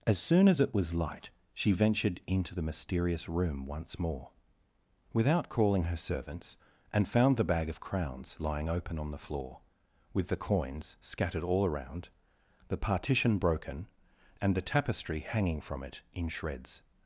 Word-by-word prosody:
As 110 -4 +5
soon 180 - +8
as 185 -6 +7
it 140 - +3
was 85 -5 +1
light 85 -3 -4 0.2
she 105 - +2
ventured 105 -1 +2
into 95 -1 -1
the 90 - -3
mysterious 85 +2 -1
room 85 -6 -2
once 75 +6 -8
more; 80 -7 -4 0.8
without 145 +10 +3
calling 100 -6 +3
her 85 0 -3
servants, - - -5 0.3
and 105 -2 +2
found 125 +2 +5
the 110 - +4
bag 85 -5 0
of 80 - -8
crowns 70 -10 -5
lying 75 0 -3
open 85 0 -3
on 75 -1 -5
the 70 +1 -10
floor, 70 -3 -8 0.5
with - - -1
the - - 0
coins 65 +4 -3
scattered - - 0
all 95 +2 +2
around, 75 +2 -6 0.6
the - - -3
partition 125 -5 +2
broken, 85 -4 -1 0.5
and 100 -2 +3
the 95 - +1
tapestry 110 - 0
hanging 85 -3 -1
from 65 - -8
it 70 - -12
in 85 -2 -4
shreds. 70 -5 -6
85 Hz, 160 wpm, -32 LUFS, 80-100 Hz, 0.8 s, soon